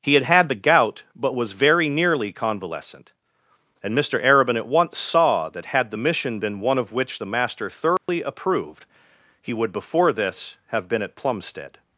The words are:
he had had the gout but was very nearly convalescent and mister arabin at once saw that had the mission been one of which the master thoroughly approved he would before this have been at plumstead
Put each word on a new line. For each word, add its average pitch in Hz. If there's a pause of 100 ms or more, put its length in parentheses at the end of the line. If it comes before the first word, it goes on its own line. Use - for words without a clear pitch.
he 143
had 135
had 170
the 135
gout 120 (120)
but 127
was 120
very 151
nearly 147
convalescent 90 (720)
and 104
mister 135
arabin 127
at 113
once 160
saw 120
that -
had 123
the 107
mission 120
been 104
one 131
of 110
which 127
the 104
master 113
thoroughly 175
approved 131 (540)
he 123
would 110
before 160
this 101 (120)
have 101
been 110
at 95
plumstead 92 (200)